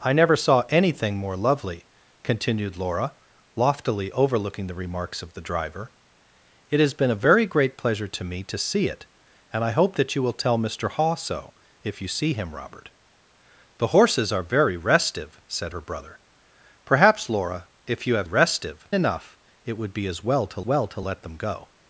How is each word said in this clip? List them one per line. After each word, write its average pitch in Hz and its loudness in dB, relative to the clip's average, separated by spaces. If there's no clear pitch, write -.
"I 131 2
never 165 6
saw 135 4
anything 151 2
more 98 -4
lovely," 104 -2
continued 107 -2
Laura, 92 -2
loftily 113 0
overlooking 113 0
the 90 -8
remarks 90 -6
of 85 -14
the 85 -12
driver. 85 -6
"It 147 2
has 147 2
been 127 2
a 107 2
very 214 6
great 139 0
pleasure 107 -2
to - -8
me 90 -6
to - -8
see 196 -2
it, 76 -6
and 113 0
I 117 0
hope 170 2
that - 0
you 135 0
will 120 0
tell 120 2
Mister 113 -2
Haw 160 0
so 80 -8
if 104 -6
you 92 -6
see 151 -2
him, 87 -6
Robert." - -14
"The 117 0
horses 147 4
are 95 -2
very 131 2
restive," 87 0
said - -8
her 90 -8
brother. 78 -12
"Perhaps, 180 4
Laura, 90 -2
if - -4
you 120 2
have 95 -2
restive 87 -2
enough, 143 -2
it 110 -6
would 107 -6
be 101 -2
as 95 -6
well 120 0
to - -8
well 123 0
to - -10
let 95 -6
them 82 -14
go." - -6